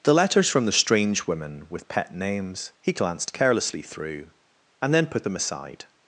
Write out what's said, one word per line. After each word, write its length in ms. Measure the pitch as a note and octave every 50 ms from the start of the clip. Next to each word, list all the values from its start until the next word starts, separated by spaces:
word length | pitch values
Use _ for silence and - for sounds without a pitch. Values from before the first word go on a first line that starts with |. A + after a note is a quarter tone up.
| -
The 120 | - D3
letters 340 | E3 F#3 G3 - - F#3 -
from 160 | - C#3 A#2+
the 60 | G#2
strange 560 | F#2+ - - - A#2 G#2+ G#2 G#2 G#2 - -
women 400 | - E2+ D#2 D2+ D2+ D2 D2 D#2 -
with 180 | F2 E2 -
pet 240 | _ - G2+ - -
names 600 | - F2+ F#2+ G2 G2+ G2+ F#2+ F#2 F#2 - - - _ _
he 100 | _ F#3
glanced 420 | F3+ - G#2 F2 F2 E2+ - - -
carelessly 500 | - C3+ C3 B2 G#2+ - - - D#2+ D2+
through, 480 | - - E2+ D#2 D#2 D2+ D2 D2+ E2 _ _ _ _ _ _ _ _ _ _
and 140 | C3+ C3+ D#3
then 100 | D#3+ E3
put 200 | D#3+ - A#2 -
them 120 | G2+ F#2+
aside. 520 | F2 - - - C#2 C#2 C#2 - _ - _ _ _ _